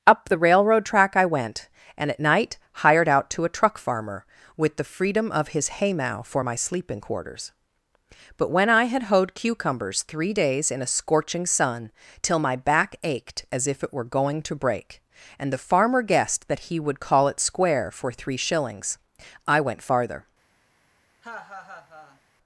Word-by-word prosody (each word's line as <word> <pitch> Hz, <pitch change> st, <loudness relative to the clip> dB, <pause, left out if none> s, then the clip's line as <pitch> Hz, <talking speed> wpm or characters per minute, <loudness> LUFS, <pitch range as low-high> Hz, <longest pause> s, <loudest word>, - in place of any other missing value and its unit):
Up 220 Hz, +1 st, +7 dB
the 195 Hz, -, +3 dB
railroad 200 Hz, +6 st, +6 dB
track 195 Hz, -1 st, +4 dB
I 185 Hz, -1 st, +6 dB
went, 130 Hz, -10 st, -4 dB, 0.3 s
and 150 Hz, 0 st, -3 dB
at -, -, -4 dB
night 150 Hz, 0 st, +2 dB, 0.2 s
hired 160 Hz, +2 st, +6 dB
out 140 Hz, -2 st, +3 dB
to 170 Hz, -2 st, -2 dB
a -, -, 0 dB
truck 220 Hz, +3 st, +1 dB
farmer, 105 Hz, -5 st, -6 dB, 0.3 s
with 155 Hz, -1 st, -1 dB
the 150 Hz, -, -2 dB
freedom 205 Hz, -, -2 dB
of 150 Hz, -1 st, -1 dB
his 150 Hz, -3 st, -3 dB
haymow 165 Hz, -12 st, -2 dB
for 135 Hz, +3 st, -3 dB
my 120 Hz, -2 st, -4 dB
sleeping 180 Hz, -, -4 dB
quarters. -, -, -9 dB, 0.9 s
But -, -, -1 dB
when 185 Hz, +8 st, +3 dB
I 225 Hz, +1 st, +7 dB
had 255 Hz, +1 st, -2 dB
hoed 190 Hz, -4 st, +2 dB
cucumbers 140 Hz, -, -3 dB
three 165 Hz, +6 st, -4 dB
days 145 Hz, -6 st, +1 dB
in 125 Hz, -, -5 dB
a 125 Hz, -, -6 dB
scorching 160 Hz, +6 st, 0 dB
sun, 120 Hz, -10 st, 0 dB, 0.3 s
till 170 Hz, -3 st, +1 dB
my 130 Hz, -4 st, 0 dB
back 150 Hz, +8 st, +1 dB
ached 145 Hz, -, -6 dB
as 130 Hz, +1 st, -1 dB
if 140 Hz, 0 st, -4 dB
it -, -, -6 dB
were 120 Hz, -4 st, -6 dB
going 140 Hz, +5 st, -2 dB
to 165 Hz, -, -6 dB
break, 135 Hz, -4 st, -4 dB, 0.3 s
and 140 Hz, 0 st, -5 dB
the 130 Hz, -, -2 dB
farmer 220 Hz, -, +3 dB
guessed 215 Hz, -7 st, +1 dB
that 145 Hz, -3 st, -5 dB
he 170 Hz, -2 st, -3 dB
would 145 Hz, -3 st, -5 dB
call 140 Hz, -1 st, +4 dB
it 140 Hz, -, -3 dB
square 180 Hz, -4 st, +1 dB
for 130 Hz, -2 st, -7 dB
three 130 Hz, +2 st, -7 dB
shillings, 125 Hz, -, -3 dB, 0.5 s
I 145 Hz, +1 st, +4 dB
went 125 Hz, -7 st, -4 dB
farther. 125 Hz, -3 st, -2 dB
150 Hz, 170 wpm, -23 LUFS, 130-185 Hz, 0.9 s, Up